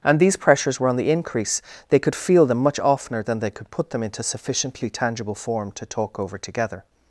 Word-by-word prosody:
And 145 Hz, +2 st, +5 dB
these 190 Hz, +1 st, +6 dB
pressures 140 Hz, -1 st, +4 dB
were 130 Hz, -, +2 dB
on 125 Hz, -, +2 dB
the 125 Hz, +4 st, +1 dB
increase; 140 Hz, -10 st, -1 dB, 0.3 s
they -, -, +7 dB
could -, -, -1 dB
feel 175 Hz, -3 st, +6 dB
them 125 Hz, -4 st, +1 dB
much 145 Hz, +3 st, +2 dB
oftener 135 Hz, -4 st, +1 dB
than 115 Hz, +1 st, -3 dB
they 110 Hz, -2 st, -3 dB
could 110 Hz, +1 st, -16 dB
put 165 Hz, -1 st, -5 dB
them 125 Hz, -, -3 dB
into 110 Hz, +1 st, -6 dB
sufficiently 130 Hz, 0 st, -2 dB
tangible 115 Hz, -1 st, -3 dB
form 105 Hz, -1 st, -5 dB
to 115 Hz, -, -11 dB
talk 110 Hz, -1 st, -5 dB
over 100 Hz, 0 st, -6 dB
together. 115 Hz, +2 st, -5 dB
120 Hz, 220 wpm, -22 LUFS, 110-140 Hz, 0.3 s, they